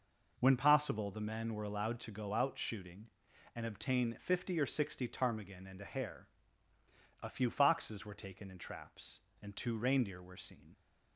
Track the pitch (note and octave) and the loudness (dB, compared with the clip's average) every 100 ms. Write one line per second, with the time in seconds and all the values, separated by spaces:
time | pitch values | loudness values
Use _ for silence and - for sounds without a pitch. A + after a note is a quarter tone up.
0 | _ _ _ _ B2+ C3 C#3+ D3 - G#2+ | _ _ _ _ 6 8 8 8 6 0
1 | G2+ G2+ G#2+ A2 A2+ G#2+ G#2 G#2 A2 A#2+ | 0 -2 -2 -2 -2 -2 -2 0 0 -2
2 | - G#2 G#2 G#2+ C3 - - G#2+ F2+ F#2 | -6 -6 -2 0 0 -2 -6 -6 -8 -12
3 | A#2 _ _ - - A#2+ A2+ G#2+ - B2+ | -16 _ _ -20 -12 -6 -6 -4 0 2
4 | A#2+ A#2 - F3+ - F3 C#3 - D3 - | 2 -2 0 0 2 0 0 2 0 0
5 | A#2+ - B2+ A2 F#2 F#2 F#2+ F#2+ G2 C3+ | -4 0 0 0 -6 -10 -10 -10 -6 -4
6 | G#2+ C#2+ - _ _ _ _ _ _ - | -4 -6 -16 _ _ _ _ _ _ -20
7 | - _ A2+ - B2 - C#3+ E3 - G#2 | -20 _ -10 0 0 6 6 6 -2 -6
8 | G#2+ G2+ G2 F#2 G2 F2+ - F2 D#2 - | -8 -8 -10 -8 -10 -10 -8 -8 -10 -14
9 | - - _ _ G2+ - A#2+ A2+ A#2+ C3+ | -14 -14 _ _ -10 -4 -2 2 4 4
10 | G#2 F2+ F2+ F2+ - F2+ D#2 - _ _ | 2 -2 -10 -10 -12 -12 -18 -20 _ _
11 | _ | _